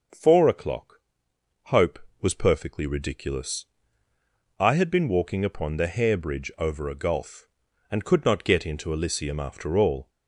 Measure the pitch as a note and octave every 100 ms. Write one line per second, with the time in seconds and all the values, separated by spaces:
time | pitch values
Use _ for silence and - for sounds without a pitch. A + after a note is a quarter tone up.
0 | _ - D#3 F3 D3+ - - B1 _ _
1 | _ _ _ _ _ _ - A#2+ F2 -
2 | - _ F#2+ - F2 D#2 D2 - D2 C#2+
3 | C#2+ D2 - C2+ C2+ - - _ _ _
4 | _ _ _ _ _ _ G2+ D3+ F3+ F3+
5 | D3+ F2+ F2 G2 G2 - D2+ D#2 E2+ A#2+
6 | A#2 G2+ D#2+ C#2 C2+ - D#2+ D2+ C#2+ C#2+
7 | F2 D2+ - - _ _ _ _ _ G#2
8 | - F3 B2 G#2 - F2 - D2+ E2+ D#2+
9 | E2+ - D2 D2 C#2 - D2+ F#2 G2 C2+
10 | - _